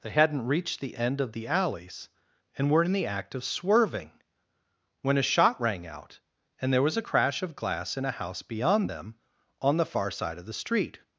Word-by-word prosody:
They -, -, -8 dB
hadn't 150 Hz, -5 st, +3 dB
reached 165 Hz, +6 st, 0 dB
the 135 Hz, -2 st, -7 dB
end 125 Hz, +4 st, 0 dB
of 125 Hz, -5 st, -3 dB
the 115 Hz, 0 st, -7 dB
alleys, 145 Hz, -, -2 dB, 0.5 s
and 140 Hz, +1 st, +1 dB
were 160 Hz, +3 st, +6 dB
in 175 Hz, -, 0 dB
the 195 Hz, 0 st, +1 dB
act 100 Hz, -1 st, -5 dB
of 130 Hz, -, -5 dB
swerving, 175 Hz, -, +2 dB, 0.9 s
when 140 Hz, +1 st, +2 dB
a -, -, +4 dB
shot 135 Hz, -, +4 dB
rang 105 Hz, -8 st, -2 dB
out 75 Hz, -3 st, -14 dB, 0.4 s
and 130 Hz, 0 st, 0 dB
there 130 Hz, 0 st, +4 dB
was 150 Hz, -, +2 dB
a 225 Hz, -, +1 dB
crash 140 Hz, -9 st, +1 dB
of 170 Hz, -5 st, -5 dB
glass -, -, -3 dB
in 135 Hz, -, -4 dB
a 135 Hz, -, 0 dB
house 95 Hz, -6 st, -7 dB
beyond 170 Hz, -, +1 dB
them 110 Hz, +1 st, -10 dB, 0.5 s
on 140 Hz, +3 st, +3 dB
the 170 Hz, -, +3 dB
far 100 Hz, -8 st, -2 dB
side 85 Hz, -2 st, -5 dB
of 90 Hz, -, -14 dB
the 110 Hz, -, -9 dB
street. 230 Hz, -, -2 dB
135 Hz, 210 wpm, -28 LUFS, 110-160 Hz, 0.9 s, were